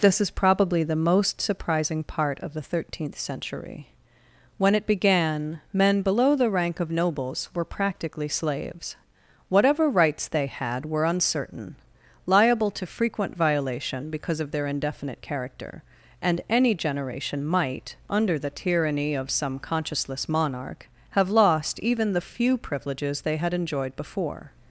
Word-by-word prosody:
This 200 0 +6
is 205 -3 +1
probably 190 -2 +3
the 160 0 -1
most 175 +5 +3
surprising 160 -6 0
part 150 -2 -2
of 155 - -9
the 155 - -4
Thirteenth 160 -1 -5
Century. - - -7 0.7
When 195 +1 +4
it 215 0 +1
began 165 -6 +2
men 195 0 +4
below 240 +9 +4
the 250 -4 +3
rank 175 -4 -1
of 175 -2 -2
nobles 165 -6 -2
were 170 -1 -2
practically 165 -7 -3
slaves. 155 +2 -4 0.5
Whatever 285 - +5
rights 160 - +3
they 145 -3 0
had 125 +2 -5
were 155 0 0
uncertain, 170 +1 -1 0.5
liable 215 +3 +5
to 190 -2 -6
frequent 215 -2 -2
violation 145 -3 -1
because 155 +1 -4
of 155 -3 -3
their 145 0 -2
indefinite 145 -2 -4
character, 130 -3 -8 0.4
and 175 +2 +1
any 240 +1 +5
generation 140 - -3
might, 160 -5 -1
under 200 -6 +1
the 145 +1 -4
tyranny 150 -2 0
of 135 -1 -4
some 135 -2 -1
consciousless 150 -4 -3
monarch, 145 -7 -3 0.2
have 195 -1 +3
lost 195 -8 +4
even 225 -3 +1
the 175 - +1
few 245 +7 0
privileges 145 - -4
they 155 0 -1
had 175 +2 -1
enjoyed 145 -7 -2
before. - - -6
165 Hz, 145 wpm, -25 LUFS, 145-195 Hz, 0.7 s, This